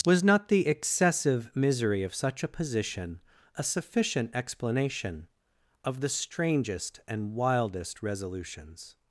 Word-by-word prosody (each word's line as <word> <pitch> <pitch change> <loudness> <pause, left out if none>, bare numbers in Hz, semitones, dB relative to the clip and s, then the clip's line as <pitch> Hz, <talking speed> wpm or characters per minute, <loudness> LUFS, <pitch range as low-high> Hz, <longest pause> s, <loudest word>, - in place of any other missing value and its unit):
Was 180 +1 +7
not 205 +1 +6
the 195 -4 +5
excessive 150 -5 +3
misery 120 -7 +2
of 95 -1 -5
such 135 +1 -2
a - - 0
position 110 - -4 0.3
a - - -4
sufficient 170 - 0
explanation 125 - -2 0.6
of 130 0 -4
the 145 - 0
strangest 140 - -1
and 105 -1 -5
wildest 115 -8 0
resolutions? 90 -6 -8
125 Hz, 120 wpm, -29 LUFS, 100-150 Hz, 0.6 s, Was